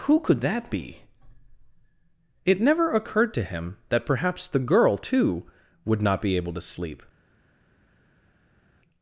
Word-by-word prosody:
Who 300 +2 +5
could 315 - +1
that 235 +3 -2
be? - - -7 1.4
It 190 0 +3
never 315 +7 +3
occurred 220 +1 +1
to 115 - -1
him 90 +1 -8
that 120 - 0
perhaps 180 +6 -1
the 165 - 0
girl, 145 - +4
too, 170 - 0 0.4
would 110 0 0
not 100 -1 +1
be 95 -3 +1
able 85 -1 -3
to 90 - -7
sleep. 85 -1 -5
130 Hz, 135 wpm, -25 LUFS, -, 1.4 s, Who